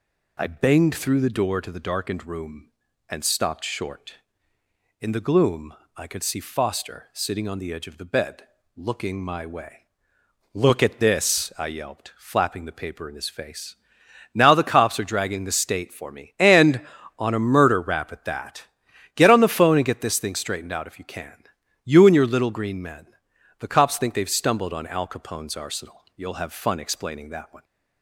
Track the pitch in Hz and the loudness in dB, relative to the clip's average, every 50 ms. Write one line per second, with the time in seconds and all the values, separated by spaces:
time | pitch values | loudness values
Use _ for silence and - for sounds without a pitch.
0 | _ _ _ _ _ _ _ - 82 82 82 _ - 127 143 160 165 160 - - | _ _ _ _ _ _ _ -8 -8 -8 -4 _ 0 2 4 4 2 2 0 -4
1 | - 131 135 139 131 131 110 110 101 95 95 92 - - 87 90 - 92 87 95 | -4 -2 0 0 0 -2 -2 -2 -2 -2 -2 -4 -6 -8 -14 -10 -8 -6 -6 -6
2 | 92 - 92 85 78 85 85 82 80 78 76 73 71 _ _ _ _ _ _ _ | -4 -6 -8 -8 -8 -10 -10 -10 -10 -12 -14 -18 -20 _ _ _ _ _ _ _
3 | _ _ - 78 - - - - - 82 78 - - - - - - 71 71 - | _ _ -10 -6 -4 -4 -2 -2 -2 -4 -4 -6 -10 -12 -10 -8 -10 -10 -10 -14
4 | _ - - _ _ _ _ _ _ _ _ _ _ _ _ _ _ _ _ _ | _ -20 -20 _ _ _ _ _ _ _ _ _ _ _ _ _ _ _ _ _
5 | - 107 110 113 101 139 151 185 170 107 85 78 78 78 - _ _ _ _ - | -8 -6 -6 -4 -2 2 4 4 4 2 0 -6 -12 -16 -18 _ _ _ _ -18
6 | 85 82 - 95 - - - 101 - - - - 127 113 95 - - - - - | -16 -14 -12 -8 -8 -6 -8 -8 -12 -6 -2 -2 -2 -2 -2 -6 -10 -10 -16 -20
7 | - _ _ - - - 101 104 107 101 98 95 92 87 82 82 - 82 76 - | -20 _ _ -10 -6 -4 -4 -4 -4 -6 -6 -8 -8 -8 -8 -10 -12 -14 -16 -16
8 | 95 87 - 131 92 71 - - - _ _ _ _ _ _ - 87 120 117 - | -12 -2 -2 -2 -2 -2 -8 -20 -20 _ _ _ _ _ _ -10 -6 -6 -6 -6
9 | - 98 95 98 92 90 87 85 80 82 85 85 76 - - _ _ _ _ _ | -6 -6 -6 -6 -8 -8 -8 -8 -10 -10 -12 -14 -14 -16 -20 _ _ _ _ _
10 | _ _ _ _ _ _ _ _ _ _ _ 101 113 135 123 - 131 110 - - | _ _ _ _ _ _ _ _ _ _ _ 4 4 4 6 6 2 0 2 2
11 | 117 110 101 82 - - - - - - - - 80 78 78 78 76 71 69 _ | 2 2 2 2 0 -2 -2 -4 -4 -8 -8 -8 -8 -8 -8 -10 -12 -14 -16 _
12 | _ - _ _ - - - 113 90 85 - 92 82 80 - - - 82 78 - | _ -20 _ _ -20 -2 0 0 0 0 -4 -10 -14 -14 -12 -10 -12 -12 -10 -12
13 | 82 73 73 73 - - _ - 78 71 80 - - - - _ _ _ _ _ | -14 -14 -12 -12 -12 -12 _ -12 -16 -14 -16 -16 -16 -18 -18 _ _ _ _ _
14 | _ _ - - - _ _ 110 123 139 156 160 160 - - 143 117 113 - - | _ _ -20 -20 -20 _ _ 4 6 6 6 6 2 4 4 4 4 4 0 -4
15 | 107 - 110 101 98 98 98 95 95 95 - - - - 104 92 87 _ - - | -6 -4 -2 -2 -2 -2 -4 -6 -6 -4 -4 -4 -2 -2 -4 -4 -6 _ -14 -16
16 | 78 71 71 71 71 _ _ - 180 202 190 170 156 156 135 120 - - - - | -16 -16 -16 -18 -20 _ _ 2 4 6 8 8 8 6 4 0 -8 -14 -20 -20
17 | - - _ - 110 113 113 113 113 120 127 147 143 131 110 92 85 95 87 80 | -20 -20 _ -4 -4 -2 0 0 0 2 4 6 6 6 4 2 0 -2 -4 -4
18 | 73 - 78 - _ 90 78 67 65 - _ - - _ _ _ _ _ _ - | -4 -8 -14 -10 _ -8 -8 -8 -10 -14 _ -20 -20 _ _ _ _ _ _ -20
19 | - _ _ - 160 196 233 233 226 196 - - 175 165 156 151 127 127 117 - | -20 _ _ 6 8 8 8 8 6 2 4 4 4 6 6 4 2 0 -2 -2
20 | - 113 - - - 101 90 - - - 98 85 85 87 87 82 80 - - - | -4 -4 -4 -4 -4 -4 -6 -6 -6 -6 -6 -8 -6 -8 -8 -8 -8 -10 -16 -20
21 | 90 - - 92 76 69 - _ _ _ _ _ _ _ _ _ _ 120 139 170 | -20 -16 -14 -14 -14 -14 -20 _ _ _ _ _ _ _ _ _ _ 6 8 10
22 | 196 202 180 147 135 117 120 127 127 120 104 104 107 101 98 92 90 85 78 71 | 10 10 10 8 4 4 2 0 0 -2 -4 -6 -6 -6 -6 -8 -10 -12 -14 -16
23 | - _ _ _ _ _ _ _ _ _ _ _ - - - 156 143 135 - - | -20 _ _ _ _ _ _ _ _ _ _ _ -14 0 4 4 4 4 2 -4
24 | 127 120 - 107 98 - - - - 131 113 104 98 87 85 80 80 - 87 92 | -4 -2 -2 -4 -4 -2 -4 -2 0 -2 -2 -2 -4 -6 -6 -8 -10 -6 -6 -6
25 | 90 - - 85 - - 90 78 78 76 - 82 73 73 - - - - _ _ | -6 -6 -8 -16 -12 -12 -12 -12 -10 -10 -10 -12 -10 -10 -10 -12 -12 -14 _ _
26 | _ _ _ - 90 92 90 85 87 82 - - - 117 95 80 73 - - _ | _ _ _ -12 -12 -10 -8 -8 -10 -10 -10 -4 -4 -2 -2 -2 -6 -10 -10 _
27 | - 85 76 73 73 76 82 80 78 _ - - _ _ _ _ _ _ _ _ | -8 -10 -10 -12 -14 -14 -14 -14 -14 _ -20 -20 _ _ _ _ _ _ _ _